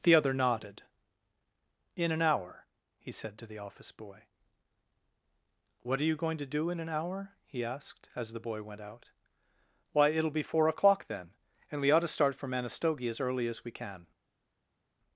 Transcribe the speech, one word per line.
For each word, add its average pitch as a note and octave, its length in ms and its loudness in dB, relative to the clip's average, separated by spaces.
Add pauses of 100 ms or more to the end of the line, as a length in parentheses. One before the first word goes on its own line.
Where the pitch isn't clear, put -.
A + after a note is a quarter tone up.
The E3 120 8
other D3+ 180 4
nodded. B2+ 480 0 (1120)
"In E3+ 160 -2
an D#3+ 120 0
hour," A#2+ 420 0 (320)
he - 140 -10
said G#2+ 260 -6
to A#2 80 -12
the G#2+ 140 -12
office G#2 320 -10
boy. G2 340 -16 (1600)
"What C3 200 0
are D#3 80 2
you D#3+ 60 2
going D#3+ 240 -2
to C#3 160 -6
do D#3+ 160 0
in F3 80 -4
an E3 100 -6
hour?" F3+ 460 -4 (100)
he A#2+ 180 -6
asked, - 520 -8
as A2+ 180 -6
the A2+ 60 -6
boy G#2+ 240 -6
went G#2 180 -10
out. G#2+ 300 -14 (800)
"Why, D3 180 6
it'll D#3+ 220 2
be D3 120 -2
four D#3+ 280 2
o'clock G3 380 4
then, F2+ 280 -8 (340)
and D3 120 -4
we C#3 100 6
ought D#3+ 80 8
to E3 160 -2
start C#3 180 4
for C3+ 140 -8
Manistogee B2+ 600 -2
as A2+ 100 -4
early B2+ 260 0
as A#2 200 -6
we A#2+ 60 -6
can." F#2+ 340 -12 (1120)